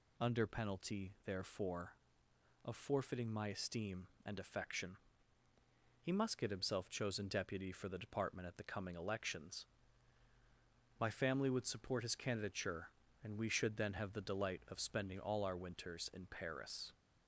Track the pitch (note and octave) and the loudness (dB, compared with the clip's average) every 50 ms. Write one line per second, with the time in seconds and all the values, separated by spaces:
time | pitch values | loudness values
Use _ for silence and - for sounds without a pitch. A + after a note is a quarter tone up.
0 | _ _ _ - A#2 A#2+ A#2 A#2 A2+ - - A#2 A2 G2+ G2 F#2+ - - G#2+ G2+ | _ _ _ 2 4 4 6 6 4 4 4 0 0 0 0 -2 -2 -2 -2 -2
1 | F#2+ F2+ - - - - G2 F#2 F#2+ - - - G#2 F#2 F2 F2 F2 - - - | -2 -4 -8 -8 -4 -2 -2 -2 -2 -4 -2 0 0 2 2 0 -4 -6 -10 -18
2 | _ _ _ _ _ _ _ _ _ - - _ - - A#2 - - - C#3+ C3+ | _ _ _ _ _ _ _ _ _ -20 -20 _ -6 -6 -6 -6 0 2 2 2
3 | B2+ - - B2 A#2+ A2+ A2 G#2+ G#2+ G#2 F#2+ - - - - A#2 G#2+ G2+ F#2 F2+ | 4 0 -2 0 0 0 0 0 0 0 -2 -2 -4 -2 -2 -2 -2 -2 -4 -6
4 | F#2 - - - - G2+ G2+ F#2+ F2+ - - G#2 - - - - - F2+ F#2+ - | -8 -10 -16 -12 -8 -6 -6 -6 -6 -4 -4 -4 -4 -2 -4 -4 -4 -4 -8 -12
5 | - - _ _ _ _ _ _ _ - _ - - _ _ - - - - - | -18 -20 _ _ _ _ _ _ _ -20 _ -20 -20 _ _ -20 -20 -20 -20 -6
6 | - E3 F3+ G3+ A3 A3 - - B2 G#2 G2+ F2+ - - A2 F#2 F#2 - - - | -2 0 2 2 2 2 2 0 2 0 2 2 2 2 2 2 0 -2 -2 0
7 | A2 G2+ F#2+ G2+ G2+ G2 A2 G2+ F#2 - G2+ F#2 F#2+ F#2+ F2 - - F#2+ F#2 F2 | 2 2 2 0 0 2 2 2 2 2 -2 -2 -2 -4 -4 -4 -4 -4 -4 -4
8 | - - - G#2+ F#2+ - - F#2 F2+ F2 - - - - - G#2 F#2+ F2+ F2 E2+ | -6 -2 0 0 0 2 0 -4 -8 -8 -8 -8 -8 -4 -4 -2 -2 -2 -4 -4
9 | E2+ G2 G#2+ - - - - E2+ D2 E2+ - - - _ - - - - - - | -2 -2 -2 0 -2 -4 -4 -4 -8 -8 -10 -10 -10 _ -20 -20 -20 -20 -20 -20
10 | - - - - - - - - - - - - - - - - _ _ - - | -20 -20 -20 -20 -20 -20 -20 -20 -20 -20 -20 -20 -20 -20 -20 -20 _ _ -2 0
11 | A2+ A2 - - C3+ C3 C3 C3+ C#3 C3+ B2+ B2+ A#2+ - - A2+ - - C3 A#2+ | 0 0 2 4 4 4 4 4 4 4 4 4 2 0 -2 -2 -2 0 0 0
12 | A2+ A2+ - - - C3+ A#2+ A2 G#2 G2 - - - G2+ F2 E2 E2+ - _ - | 2 0 -2 0 0 0 0 2 0 -2 -2 0 0 0 -2 -2 -6 -10 _ -20
13 | - - - - - A2 G#2 G#2 A2+ A2 - - - A2+ G#2+ A2 G#2+ G#2 F#2+ F2+ | -20 -20 -20 -10 -8 -6 -2 0 2 4 4 4 4 4 4 2 0 0 2 0
14 | G#2+ G2 G2 A2 F#2+ - G2 G2 G2+ F#2+ F#2 - - - G2 - - - - A2 | -2 -2 -2 -4 -2 0 2 2 2 2 2 -2 -6 -8 -2 0 0 2 2 0
15 | G2 F#2+ F#2+ G2 - G2+ G#2+ G#2 G2+ F#2+ F#2 F2+ F#2 F2+ F2 - - F2+ E2+ E2+ | 0 0 -4 -4 0 0 2 2 2 2 0 0 -4 -6 -6 -6 -8 -8 -6 -4
16 | - - - F#2 F2+ - - - - E2 D#2 C2 G#1+ - - - - - - _ | -6 -6 -6 -8 -10 -8 -6 -4 -4 -4 -4 -4 -6 -6 -6 -6 -8 -10 -12 _
17 | _ _ _ - _ | _ _ _ -20 _